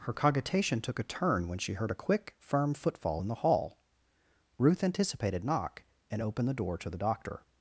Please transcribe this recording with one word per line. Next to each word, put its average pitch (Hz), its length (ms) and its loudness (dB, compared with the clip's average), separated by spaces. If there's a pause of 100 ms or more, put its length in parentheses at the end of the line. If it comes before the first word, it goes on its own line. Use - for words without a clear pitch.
Her 120 80 -2
cogitation 143 680 2
took - 160 -4
a - 60 -4
turn 101 440 0
when 90 120 -4
she - 140 -4
heard 107 180 -2
a 110 40 0
quick, - 440 -2
firm 143 340 2
footfall 85 500 -2
in 95 100 -2
the 117 60 -2
hall. 127 440 2 (800)
Ruth 156 240 4
anticipated 120 600 0
knock, 123 420 -4 (260)
and 110 100 -4
opened 110 260 -2
the 135 60 0
door 90 240 -2
to - 140 -6
the 87 80 -8
doctor. - 440 -4 (180)